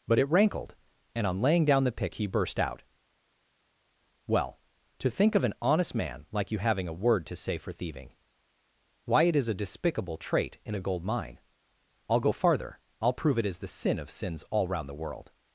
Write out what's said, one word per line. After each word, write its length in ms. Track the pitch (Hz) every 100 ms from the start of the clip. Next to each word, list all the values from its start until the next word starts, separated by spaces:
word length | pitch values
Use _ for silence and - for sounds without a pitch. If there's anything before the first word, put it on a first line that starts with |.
| -
But 120 | 113
it 100 | 139
rankled, 460 | 170 214 76 62 - _ _ _
and 140 | 113 101
on 140 | 92
laying 240 | 123 175
down 180 | 147 135
the 80 | 131
pick 240 | - 92
he 100 | -
burst 340 | 101 104 90 -
out: 240 | 73 60 _ _ _ _ _ _ _ _ _ _ _ _ _ _ -
"Well, 340 | 107 64 - _ _ _ _
to 100 | 127
think 240 | - 214
of 100 | 208
an 80 | 120 -
honest 340 | 123 160 175
man 320 | 117 80 62 73
like 180 | 104 98
you 100 | 101
having 280 | 110 98 87
a 140 | 85
word 240 | 113 104 76
to 100 | 87
say 220 | - 85
for 160 | -
thieving. 400 | - 87 69 64 _ _ _ _ _ _ _ _ _
Why, 200 | - 120
it 120 | 170 151
is 140 | 117
a 100 | 95
despicable 560 | 101 - - - 87 80
trait 420 | - 147 78 -
in 100 | -
a 60 | 104
gold 240 | 95 92
mine. 360 | 92 117 64 - _ _ _ _ _ _ -
I'll 120 | 120
go 120 | 113
farther, 480 | - 180 131 62 - _ _
I'll 100 | 113
prove 260 | - 160 117
it 80 | 101
is 120 | 87
the 100 | 95
sin 300 | - 202 101
of 120 | 73
sins 340 | - 98 82 -
all 160 | 107 90
round 220 | 87 71
the 60 |
world. 380 | 71 78 58 - _ _